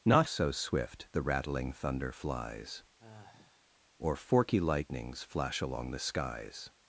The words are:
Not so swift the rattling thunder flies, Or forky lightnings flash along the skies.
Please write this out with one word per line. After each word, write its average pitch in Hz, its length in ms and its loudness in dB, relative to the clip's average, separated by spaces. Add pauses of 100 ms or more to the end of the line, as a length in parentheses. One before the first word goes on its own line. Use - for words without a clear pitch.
Not 147 240 8
so - 240 2
swift - 600 -2
the 78 100 0
rattling 67 500 -2
thunder 65 400 -2
flies, 57 680 -8 (1160)
Or 80 200 0
forky 120 420 4
lightnings 73 640 0
flash - 380 -4
along 62 300 -4
the 65 80 -6
skies. 58 720 -6 (180)